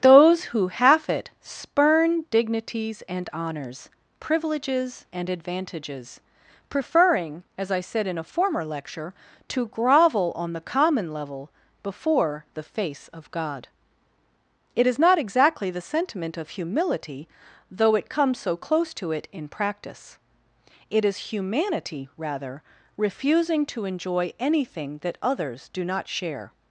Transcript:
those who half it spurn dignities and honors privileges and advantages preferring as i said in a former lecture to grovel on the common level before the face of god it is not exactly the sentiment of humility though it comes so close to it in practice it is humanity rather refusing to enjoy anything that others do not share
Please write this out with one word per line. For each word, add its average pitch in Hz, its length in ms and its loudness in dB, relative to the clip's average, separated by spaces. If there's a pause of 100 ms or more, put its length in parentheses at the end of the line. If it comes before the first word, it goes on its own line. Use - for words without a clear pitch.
those 302 440 10
who 190 240 0
half 254 420 4
it 143 180 -2 (120)
spurn 320 880 2
dignities 220 720 -2
and 180 280 -6
honors 156 600 -8 (280)
privileges 294 920 -2
and 180 160 -4
advantages 175 920 -8 (480)
preferring 247 720 0 (120)
as 190 140 -6
i 185 120 0
said 208 260 -4
in 175 100 -4
a 165 60 -6
former 320 420 -2
lecture 156 480 -8 (360)
to 247 180 -2
grovel 247 680 4
on 170 180 -4
the 165 80 -6
common 254 520 0
level 143 380 -8 (320)
before 190 600 0 (100)
the 151 80 -6
face 165 460 -6
of 160 200 -18
god 151 380 -6 (1080)
it 240 120 0
is 240 100 -2
not 349 220 4
exactly 254 500 0
the 175 120 -6
sentiment 190 540 -6
of 160 140 -10
humility 180 800 -4 (420)
though 220 240 2
it 214 160 -2
comes 269 300 0
so 175 180 -2
close 320 380 0
to 170 160 -6
it 147 200 -6
in 151 160 -10
practice - 720 -8 (720)
it 208 160 2
is - 240 -2
humanity 196 880 -4
rather 143 460 -8 (340)
refusing 302 720 0
to 214 180 -6
enjoy 180 540 -2
anything 233 640 -2
that 180 180 -4
others 165 500 -4
do 180 140 -4
not 185 220 -4
share 131 460 -8 (160)